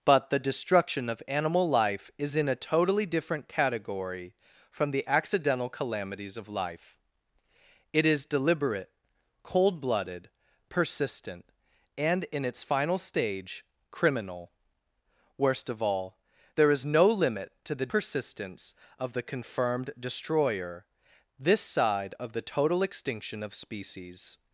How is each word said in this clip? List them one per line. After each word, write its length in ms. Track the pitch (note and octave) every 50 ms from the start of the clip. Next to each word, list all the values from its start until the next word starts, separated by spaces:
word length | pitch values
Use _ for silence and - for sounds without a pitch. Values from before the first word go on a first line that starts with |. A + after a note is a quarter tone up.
| _
But 280 | D3 C#3 C3 - _
the 80 | C#3 C#3
destruction 680 | C3 C3+ B2+ - - - F#3 F3 D#3+ - - C#3+ B2 A#2
of 120 | A#2 - -
animal 420 | - C3+ D3 D#3 D#3 E3+ F3+ F#3 E3
life 400 | C#3 A#2+ A2 G#2 G2+ G2 - - _
is 180 | - C#3+ D3 C3+
in 140 | D#3 D3 C#3+
a 60 | B2+
totally 500 | - - - D#3+ E3 F3 F3+ G3 G#3 G#3+
different 420 | E3+ D#3+ D#3+ - - E3 D3+ -
category 880 | - - - C#3+ C3 A#2+ A2+ G2 - G2+ F#2+ F#2 F#2 F#2 F#2 F2+ F2+ _ _ _ _ _ _ _ _
from 200 | _ - D3+ C#3+
the 140 | C#3 C#3 -
accidental 640 | - C3+ D#3 - - - F#3+ C#3+ D3 C3 B2 B2 B2+
calamities 680 | - - C#3 A#2+ A2 G#2 G2 F#2+ G2+ G2 G2+ G2 F#2
of 120 | A2+ G2+ G#2
life. 480 | G#2 G2+ F#2 F2 F2 E2+ - - _ _ _ _ _ _ _ _ _ _ _ _ _ _ _ _ _ _ _ _ -
It 120 | D#3 D#3
is 200 | D#3+ D#3 C#3+ -
deliberate, 640 | _ D3 C#3 C3 D#3+ E3+ D3 C#3+ C3 G#2 G2 F#2 _ _ _ _ _ _ _ _ _ _ _ _
cold 360 | - - F#3 F#3 G3+ F#3 D#3
blooded, 500 | C3 B2+ A#2 G#2 F#2 F2+ F2+ F2+ - - _ _ _ _ _ _ _ _
persistent, 760 | - F3+ E3 - - - D3 C3 - - - - F2+ F2 - _ _ _ _ _ _ _ _ _ _
and 260 | - D3 D#3+ F3 F#3+ F3+
in 200 | - - C#3+ C3+
its 180 | B2 A#2+ - -
final 340 | - D3 C3+ C#3+ D#3+ F3+
stage, 680 | F#3 - - - E3+ B2+ G#2+ G2 F#2+ F#2+ - - - _ _ _ _ _ _
criminal! 600 | - - - D#3 C#3 A#2+ G2+ F#2+ F2+ F2+ F2 _ _ _ _ _ _ _ _ _ _ _ _ _ _ _ _ _ _
Worst 320 | - C#3 C3+ C3 - - -
of 120 | A#2+ G#2+
all, 360 | A2+ G#2 G2 F#2+ F#2+ F#2 _ _ _ _ _ _ _ _ _
there 160 | - D3+ D3
is 140 | D3 C3+ B2+
no 220 | D3 D3 D#3 F3+
limit 460 | G#3 A3+ G3+ E3+ C3 A2 G2 F#2+ - _ _ _
to 100 | - D3+
the 120 | B2 C3
persistence 880 | B2 - G#3+ - - - C#3+ - - - - G#2 F#2+ F#2 - - - - _ - - _
of 160 | _ B2+ B2+ A2+
the 100 | B2+ A#2+
confirmed 680 | - C#3+ B2+ A#2 - - - B2+ B2 B2 B2 C3 C#3 - B2
destroyer, 840 | B2 B2+ - - - - D#3+ D#3 D3 B2+ G#2+ F#2+ F2+ F2 F2 F2 _ _ _ _ _ _ _ _ _ _ _
this 240 | _ C3 D#3 G#3 G#3+
side 540 | - - - D3+ B2 A2 G2+ G2 G2 F#2+ - -
of 140 | B2+ A2+ A2+
the 80 | A#2
total 420 | - - - C#3+ C#3+ D#3+ F3 F3+ F#3+
extinction 600 | F#3+ - - - - A#2 G#2+ - - - G#2+ G#2+
of 100 | G2+ -
species. 840 | - - _ A#2 G#2 G2 - - G2 F2+ F2 F2+ F2+ - - - _ _ _